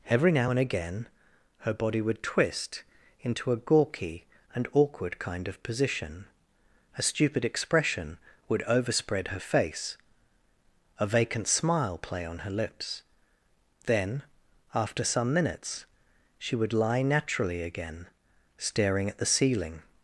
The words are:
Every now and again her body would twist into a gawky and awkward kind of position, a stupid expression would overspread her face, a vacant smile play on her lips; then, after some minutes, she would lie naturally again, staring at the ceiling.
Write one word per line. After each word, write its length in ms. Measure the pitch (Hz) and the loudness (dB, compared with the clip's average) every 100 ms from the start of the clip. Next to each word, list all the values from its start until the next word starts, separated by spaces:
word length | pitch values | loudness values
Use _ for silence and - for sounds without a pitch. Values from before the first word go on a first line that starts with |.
| - | 2
Every 220 | 120 170 | 4 6
now 200 | 151 123 | 4 2
and 80 | 123 | 2
again 500 | 127 95 85 98 120 _ _ _ _ _ | 2 0 -2 -6 -8 _ _ _ _ _
her 140 | 113 | -4
body 280 | 107 110 110 | 0 0 0
would 200 | 110 107 | 0 -2
twist 640 | - - 107 - - - - _ - _ | -2 2 2 0 -10 -12 -16 _ -20 _
into 320 | 123 117 - | -4 -2 0
a 40 | 117 | -2
gawky 680 | - 156 143 - 85 82 _ - _ | 6 6 6 -2 -8 -8 _ -20 _
and 140 | 123 123 | -6 2
awkward 460 | 143 147 - 90 - | 4 4 2 -8 -6
kind 280 | - 90 90 | -8 -6 -8
of 160 | - | -8
position, 640 | - 117 135 - 78 85 101 _ _ _ _ _ _ - | -8 -2 -2 -2 -8 -12 -18 _ _ _ _ _ _ -4
a 60 | |
stupid 420 | - - 151 139 | -4 2 2 2
expression 760 | 120 - - 165 - - 76 - - - _ | -2 -4 2 2 2 -4 -8 -12 -20 -20 _
would 140 | 107 | -2
overspread 640 | - 123 120 - - 98 92 | 2 2 2 -2 -2 -4 -2
her 120 | 98 | -8
face, 560 | - 147 85 - - - _ _ _ _ _ _ _ _ _ - | 0 2 2 -4 -10 -12 _ _ _ _ _ _ _ _ _ -4
a 80 | 104 | 2
vacant 400 | 117 113 117 - | 4 2 0 -2
smile 520 | - 160 170 113 85 | 0 2 2 0 -4
play 260 | - 92 | -6 -6
on 160 | 82 82 | -6 -6
her 100 | 107 | -4
lips; 520 | 101 107 - - - _ _ _ _ _ _ _ _ - | -2 -2 -6 -10 -10 _ _ _ _ _ _ _ _ 0
then, 360 | 110 95 135 - _ _ _ _ | 2 2 -4 -10 _ _ _ _
after 300 | 117 107 - | -2 -2 -2
some 300 | 117 123 120 | -2 0 2
minutes, 500 | 160 139 78 - - - _ _ _ _ _ | 2 0 -4 -10 -12 -14 _ _ _ _ _
she 180 | - 120 | -6 0
would 160 | 110 | 2
lie 300 | 110 110 123 | 2 2 2
naturally 600 | 135 147 - - 98 87 | 2 2 0 -2 -2 -2
again, 460 | 85 90 82 82 90 _ _ _ _ _ | -6 -8 -10 -12 -16 _ _ _ _ _
staring 520 | - - 101 95 98 | -4 0 2 2 -2
at 100 | - | -2
the 80 | - | 0
ceiling. 560 | - 135 117 80 80 - _ | 2 2 2 -2 -10 -18 _